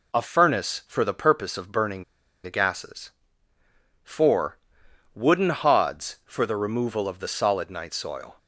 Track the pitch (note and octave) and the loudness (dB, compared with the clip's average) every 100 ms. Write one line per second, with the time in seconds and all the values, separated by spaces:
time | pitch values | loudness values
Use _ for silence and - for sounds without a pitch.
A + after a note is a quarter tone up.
0 | _ A#2+ - - E3+ A2 - - _ - | _ -4 0 4 4 4 -4 -10 _ -2
1 | G2+ G2 D#3 D3+ G2 - F2+ A2 G#2+ F#2+ | -2 2 2 2 -2 -10 -4 -2 -2 -4
2 | F2+ _ _ _ F2+ G2+ F#2+ F2 - - | -12 _ _ _ -8 0 0 0 -14 -18
3 | - _ _ _ _ _ _ _ _ _ | -20 _ _ _ _ _ _ _ _ _
4 | - - D#3 G2+ D2+ - _ _ - _ | -16 4 4 4 0 -8 _ _ -20 _
5 | _ G2+ B2+ F3 F#3 C#3+ D3+ A#2+ D#2+ D2+ | _ 0 2 4 2 2 4 4 2 -4
6 | - - _ - A2 G#2+ G#2 A#2 A#2+ G#2+ | -14 -14 _ -4 -2 0 -2 -2 -2 -2
7 | G2 F#2 F#2+ - G#2 G2 F2 F2+ E2 - | -4 -6 -10 -2 0 0 -4 -10 -10 -10
8 | E2 C#2 - - | -10 -10 -12 -18